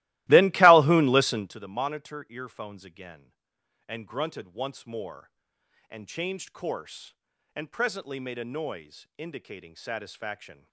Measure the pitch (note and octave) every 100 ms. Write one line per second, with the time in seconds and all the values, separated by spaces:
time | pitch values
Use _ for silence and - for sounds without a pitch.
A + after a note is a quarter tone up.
0 | _ _ - D3+ G3 - F#3 E3 C#3+ E3+
1 | C#3 C3+ - A#2 G2 A2+ G2 G#2+ C#3 D3+
2 | - D3 C#3 A#2+ B2+ - G#2+ G2+ F#2 E2+
3 | F#2 D#2+ C#2+ _ _ _ _ _ - A2+
4 | G2+ A#2 D#3+ C3+ G2 F#2 C3+ - - A#2
5 | F#2 C#2+ _ _ _ _ _ _ _ A2
6 | G2+ - F3+ F#3+ - - F3 G#2+ D#2 -
7 | - _ _ _ _ - D#3 - A#3 F#3
8 | C3+ C#3 C3 B2 A#2 D3 D3+ F#2 D2+ -
9 | - - E3 C3+ - G2 E2+ D#2+ - A2+
10 | G2+ - G#2+ G#2 - D2 _